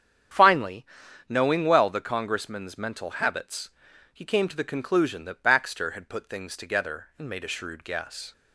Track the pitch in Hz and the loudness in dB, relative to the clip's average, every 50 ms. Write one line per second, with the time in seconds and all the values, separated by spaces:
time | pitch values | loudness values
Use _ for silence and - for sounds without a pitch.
0 | _ _ _ _ _ _ - - 190 196 185 147 110 95 92 107 - _ - - | _ _ _ _ _ _ 6 8 8 8 8 6 0 -6 -8 -12 -16 _ -20 -20
1 | - - - - _ _ 113 127 131 139 156 170 160 156 - 151 110 98 92 104 | -20 -20 -20 -20 _ _ 2 2 4 4 2 2 4 6 6 6 6 4 0 -4
2 | - - 120 113 113 104 110 101 - - 107 101 95 92 - - 104 113 113 - | -4 -2 -4 -4 -2 -2 -4 -4 -4 -8 -10 -10 -10 -12 -10 -8 -8 -8 -6 -8
3 | 92 85 - - - 127 85 - - _ - - - - _ _ _ - - - | -10 -10 -6 -2 -2 -2 -2 -2 -10 _ -10 -12 -12 -12 _ _ _ -20 -20 -20
4 | - _ _ _ - - - 208 196 180 147 151 147 - - 139 127 - 180 180 | -20 _ _ _ -6 0 0 0 0 0 -2 -6 -6 -4 -6 -8 -4 0 2 2
5 | 165 127 101 85 80 90 90 _ _ 117 127 135 - - - - 87 82 - 104 | 2 2 -2 -8 -12 -12 -14 _ _ 6 6 6 4 -2 -6 -4 -4 -6 -6 -10
6 | 90 _ - 110 _ _ - 98 95 87 - - - 90 104 101 90 80 78 82 | -14 _ -10 -10 _ _ -12 -10 -10 -12 -12 -14 -8 -2 -2 -2 -2 -2 -10 -10
7 | - _ _ - 156 127 101 92 87 80 - - 92 85 80 78 _ - 87 82 | -14 _ _ -16 -12 -10 -10 -10 -8 -8 -8 -8 -8 -10 -12 -12 _ -6 -6 -6
8 | 82 - - - - - _ _ _ _ | -6 -8 -14 -14 -14 -14 _ _ _ _